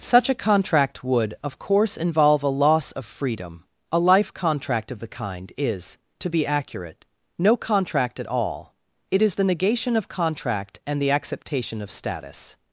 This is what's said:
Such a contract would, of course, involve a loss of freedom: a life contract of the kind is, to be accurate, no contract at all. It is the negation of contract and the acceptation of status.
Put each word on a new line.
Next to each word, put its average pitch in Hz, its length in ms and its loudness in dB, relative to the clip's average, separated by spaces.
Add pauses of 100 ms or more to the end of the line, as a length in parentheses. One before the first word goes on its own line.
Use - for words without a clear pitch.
Such 240 260 6
a 262 60 2
contract 185 680 2
would, 117 400 2
of 143 160 -6
course, 208 360 2
involve 151 480 4
a 143 60 2
loss 143 440 2
of - 120 -8
freedom: 92 600 -6 (260)
a 170 80 2
life 185 340 4
contract 139 580 -2
of 110 80 -8
the 113 80 -10
kind 92 500 -8
is, 110 420 -4 (200)
to 180 100 -6
be 156 160 0
accurate, 107 600 -4 (320)
no 196 180 4
contract 180 640 -2
at 123 80 -8
all. 87 460 -4 (380)
It 190 100 2
is 214 140 2
the 202 100 0
negation 190 540 0
of 214 100 -2
contract 139 800 -2
and 147 140 -2
the 139 100 2
acceptation 135 680 -4
of 101 100 -8
status. 78 640 -10 (180)